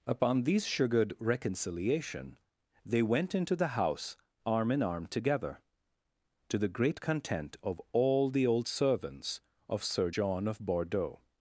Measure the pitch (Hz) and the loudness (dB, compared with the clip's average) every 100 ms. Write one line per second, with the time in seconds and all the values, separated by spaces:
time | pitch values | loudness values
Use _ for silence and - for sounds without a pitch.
0 | - 123 120 127 123 202 - - 127 117 | -2 2 4 4 2 2 0 0 4 4
1 | 104 - 110 123 113 92 95 85 101 156 | 2 0 0 0 -2 -4 -4 -2 0 -2
2 | - - 67 - _ _ _ _ - 117 | -4 -10 -12 -16 _ _ _ _ -2 0
3 | 117 120 180 190 175 170 170 117 85 73 | 4 2 2 -2 0 0 0 2 0 0
4 | - - _ _ 113 113 113 139 104 85 | -8 -14 _ _ 0 2 2 2 0 -2
5 | 85 117 123 143 71 - _ _ _ _ | -4 -2 0 -2 -4 -10 _ _ _ _
6 | _ _ _ _ _ 107 101 90 127 - | _ _ _ _ _ 0 0 2 0 0
7 | - 156 - 87 76 - 104 87 - 117 | -2 -2 -2 -4 -4 -6 -6 -6 -2 2
8 | 131 135 135 135 127 117 117 - 139 113 | 4 2 2 2 2 2 0 0 2 2
9 | 71 69 - - _ _ - 104 - - | -2 -8 -10 -10 _ _ -6 -4 -2 0
10 | 90 87 101 92 104 107 95 87 85 101 | 0 0 -2 0 -4 -4 -2 -2 0 -2
11 | 80 - _ _ | -2 -6 _ _